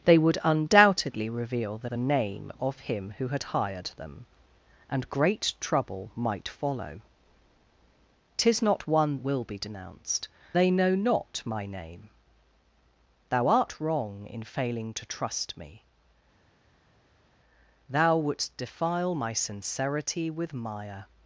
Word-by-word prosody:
They 170 -1 +10
would 160 0 +4
undoubtedly 155 - +6
reveal 115 -2 -4
the 120 +1 -8
the 120 0 -4
name 125 -6 -1
of 135 +1 -3
him 105 -6 -5
who 130 - -3
had 140 -1 -3
hired 95 -2 -3
them, 75 -3 -14 0.6
and 135 -1 -3
great 160 +10 +2
trouble 95 +3 -2
might 115 -5 -3
follow. 140 -4 -5 1.4
'Tis 230 0 +4
not 205 -7 +2
one 155 -2 +3
will 135 -1 -2
be 105 - -9
denounced, 100 -2 -5 0.2
they 180 +1 +5
know 185 0 +4
not 215 +4 0
my 110 -4 -4
name. 95 +1 -12 1.2
Thou 125 -1 +2
art 235 -4 +3
wrong 115 -11 -3
in 115 0 -10
failing 115 -2 -4
to - - -7
trust - - -4
me. - - -17 2.1
Thou 160 +4 +5
wouldst 145 -3 -2
defile 175 +7 -2
my 115 -7 -3
sincerity 135 - -2
with 165 0 -6
mire. 105 -5 -9
130 Hz, 125 wpm, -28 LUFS, 110-160 Hz, 2.1 s, They